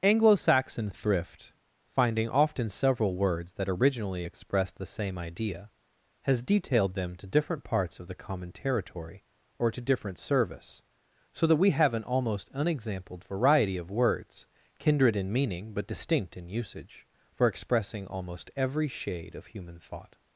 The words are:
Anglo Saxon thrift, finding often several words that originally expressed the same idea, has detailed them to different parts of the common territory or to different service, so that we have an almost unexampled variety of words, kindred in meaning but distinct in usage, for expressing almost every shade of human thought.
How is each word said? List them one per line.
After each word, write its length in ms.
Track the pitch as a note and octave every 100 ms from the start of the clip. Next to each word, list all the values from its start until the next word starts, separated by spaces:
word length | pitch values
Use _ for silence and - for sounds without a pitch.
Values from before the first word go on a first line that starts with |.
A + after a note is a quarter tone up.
Anglo 300 | G3 A3 A3
Saxon 560 | G#3 - C3 - - G#2
thrift, 640 | - G#2+ F#2+ E2+ - - _ _ _
finding 420 | _ - A#2+ A2 A2+
often 420 | C3+ D3+ - A2+
several 460 | - C3+ B2+ G#2
words 380 | F2+ G2 E2+ E2+
that 160 | - F#2+
originally 560 | F#2 C3 B2+ G2+ F2+
expressed 540 | F2 - - G2 F#2+ -
the 80 |
same 320 | F#2 - G2+ F#2
idea, 540 | E2+ E2+ A2 F2 G#2 _ _ _ _ _
has 200 | - B2
detailed 520 | B2 G3+ - A#2+ G2
them 240 | F#2+ F2+ F2+
to 100 | F#2
different 380 | C#3+ - E3
parts 340 | - A2 F2+ -
of 80 | F2+
the 80 |
common 380 | F2+ - F#2 F2+
territory 720 | - C#3 B2 - F2+ E2 G2 _ _ _ _
or 140 | A#2
to 100 | A#2
different 360 | B2 C3 G#2 F2+
service, 680 | - C#3 G2 - - - _ _ _ _ _
so 120 | -
that 120 | D#3+ D#3
we 140 | G3
have 220 | C#3+ D3
an 120 | A2+
almost 440 | A2 B2+ B2 G#2 -
unexampled 720 | C#3 D#3+ D3 G#2+ F#2+ - F#2
variety 500 | - G2 B2+ D3+ G2+
of 160 | F#2 E2+
words, 560 | G#2 A#2+ F2+ - - - _ _ _
kindred 380 | D#3 D3 B2+ G#2
in 160 | F#2+
meaning 400 | A#2 C3+ F2 G#2+
but 160 | G#2+ G2+
distinct 480 | A2 - D#3 F#2+ F#2
in 100 | F2
usage, 580 | G#2+ A2+ - - - _ _ _
for 140 | _ A#2+
expressing 600 | - - A#2 G#2 G#2 G2
almost 440 | F#2 F2 F2 -
every 320 | - C3 C#3+ D3+
shade 480 | - - F2 E2+
of 120 | E2+
human 340 | - G#2 F2 E2
thought. 380 | - - - _ _